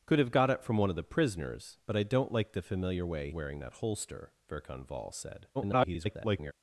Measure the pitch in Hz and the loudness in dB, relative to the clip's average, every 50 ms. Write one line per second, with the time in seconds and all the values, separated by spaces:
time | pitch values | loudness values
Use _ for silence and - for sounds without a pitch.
0 | _ - 160 147 139 120 - 139 127 131 131 - - - 113 107 101 98 87 80 | _ 4 4 4 4 4 6 4 6 6 2 0 0 0 4 4 4 4 2 -2
1 | 82 _ - 165 165 123 98 85 71 62 58 58 - - - _ _ - 101 104 | -4 _ 2 2 2 2 2 -2 -6 -6 -6 -8 -10 -16 -20 _ _ -2 0 0
2 | 104 101 131 127 135 - 117 113 104 - - 98 85 - 104 92 92 92 92 90 | 0 2 2 2 2 2 0 0 0 0 -4 -6 -4 -2 -2 -2 0 0 0 0
3 | 87 85 82 76 71 71 78 82 76 71 71 73 67 64 - - - 113 104 - | -2 -2 -2 -4 -4 -4 -6 -6 -6 -6 -6 -8 -8 -10 -8 -4 -2 -2 -2 -2
4 | - - 69 - 82 - _ _ _ _ 80 73 - - 67 65 67 - 71 62 | -6 -10 -10 -14 -14 -16 _ _ _ _ -10 -10 -8 -10 -10 -10 -10 -10 -8 -8
5 | 52 50 - - - - - - - _ _ 135 - 101 104 127 123 92 87 82 | -8 -8 -10 -10 -12 -12 -12 -14 -18 _ _ -4 -2 2 4 4 4 2 0 -2
6 | 82 104 - - - 107 101 - 73 71 - _ | -4 -4 -6 -2 0 0 0 0 -2 -12 -12 _